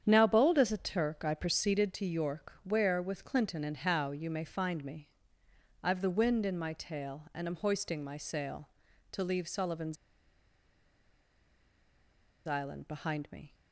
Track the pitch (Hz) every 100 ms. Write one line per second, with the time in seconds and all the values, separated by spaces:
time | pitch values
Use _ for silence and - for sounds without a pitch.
0 | - 214 220 220 294 302 240 214 - 190
1 | 151 156 - 262 175 - 208 196 208 -
2 | 190 165 147 156 - - 185 214 202 180
3 | 180 190 - 262 220 165 147 143 165 165
4 | 139 143 165 160 160 - 185 165 139 156
5 | 147 _ _ _ _ - _ _ 180 185
6 | 185 180 240 233 202 180 160 160 - 151
7 | 139 143 151 - 175 175 208 202 - 156
8 | 143 147 - 151 143 143 - _ _ _
9 | _ - 180 185 170 - 180 160 160 156
10 | _ _ _ _ _ _ _ _ _ _
11 | _ _ _ _ _ _ _ _ _ _
12 | _ _ _ _ 160 143 139 143 143 156
13 | 165 151 143 151 147 - _